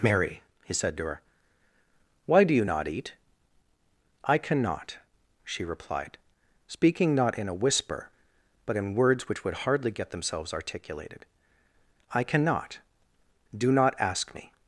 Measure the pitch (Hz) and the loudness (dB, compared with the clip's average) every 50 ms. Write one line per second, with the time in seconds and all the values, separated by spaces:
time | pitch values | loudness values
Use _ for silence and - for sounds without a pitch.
0 | 110 110 104 95 85 - - - _ _ _ _ _ - 92 - - 90 78 - | 4 4 4 4 2 0 -4 -14 _ _ _ _ _ -6 -4 -2 -2 -4 -4 -4
1 | 80 80 73 - _ _ _ _ _ _ _ _ _ _ _ _ _ _ _ _ | -6 -6 -6 -10 _ _ _ _ _ _ _ _ _ _ _ _ _ _ _ _
2 | _ _ _ _ _ - 160 190 202 165 151 123 104 95 82 76 76 76 80 110 | _ _ _ _ _ 4 6 6 6 8 4 4 4 2 0 -2 -2 -4 -6 -6
3 | - - - _ _ _ _ _ _ _ _ _ _ _ _ _ _ _ _ _ | -8 -10 -18 _ _ _ _ _ _ _ _ _ _ _ _ _ _ _ _ _
4 | _ _ _ _ - - 143 151 - - 160 139 120 95 78 69 - - - - | _ _ _ _ 0 0 0 0 2 0 0 0 0 0 -2 -4 -8 -16 -18 -20
5 | _ _ _ _ _ _ _ _ _ - - - 92 85 82 - - - 82 71 | _ _ _ _ _ _ _ _ _ -12 -8 -8 -6 -6 -6 -10 -8 -6 -6 -6
6 | 71 - - _ _ _ _ _ _ _ _ _ _ _ - _ 170 165 170 - | -6 -8 -16 _ _ _ _ _ _ _ _ _ _ _ -2 _ 2 2 4 4
7 | 190 160 147 135 123 117 - - 104 95 90 92 110 135 131 - - - 76 - | 2 2 4 4 2 2 0 -2 -6 -6 -4 0 0 2 2 0 -2 -4 -10 -10
8 | - - _ _ _ _ _ _ _ _ _ _ _ - 110 104 98 98 98 113 | -10 -16 _ _ _ _ _ _ _ _ _ _ _ -4 -2 -2 -2 -2 0 2
9 | 127 127 131 123 - - 101 - - 98 - - - 131 135 143 131 117 101 - | 4 4 4 2 0 -6 -6 -4 -4 -6 -6 -4 -2 0 0 0 0 -4 -4 -4
10 | 95 - - 87 85 - - 80 78 - - 82 - - - 87 - - 78 76 | -8 -8 -8 -8 -6 -6 -6 -6 -8 -6 -8 -8 -8 -8 -12 -10 -10 -10 -12 -12
11 | 78 - - - - _ _ _ _ _ _ _ _ _ _ _ _ _ _ _ | -12 -14 -16 -20 -20 _ _ _ _ _ _ _ _ _ _ _ _ _ _ _
12 | _ _ - 120 123 - - 151 147 165 135 - - - - - _ _ _ _ | _ _ -4 -4 -2 0 0 2 2 2 0 -2 -4 -8 -16 -20 _ _ _ _
13 | _ _ _ _ _ _ _ _ _ _ - 104 120 127 135 135 131 135 - - | _ _ _ _ _ _ _ _ _ _ -6 0 2 4 6 6 6 4 4 2
14 | 110 92 92 - - - - - - - _ _ _ | -2 -2 -2 -4 -6 -6 -10 -18 -18 -18 _ _ _